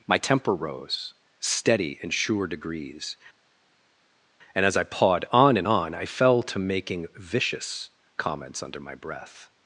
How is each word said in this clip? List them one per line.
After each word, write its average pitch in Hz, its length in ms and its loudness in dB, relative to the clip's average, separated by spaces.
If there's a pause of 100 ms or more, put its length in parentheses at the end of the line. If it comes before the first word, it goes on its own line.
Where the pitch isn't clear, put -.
My 95 100 4
temper 120 400 2
rose, 71 580 -8 (260)
steady 95 640 0
and 87 120 -6
sure 101 340 0
degrees, 78 680 -8 (1400)
and 95 100 2
as 95 120 4
I 90 60 2
pawed 92 500 2
on 127 240 8
and 90 120 2
on, 85 280 2
I 87 100 -8
fell 123 400 4
to - 140 -6
making 95 560 -4
vicious - 760 -6 (260)
comments 71 460 -6
under 71 180 -10
my 69 140 -12
breath. 71 560 -14 (140)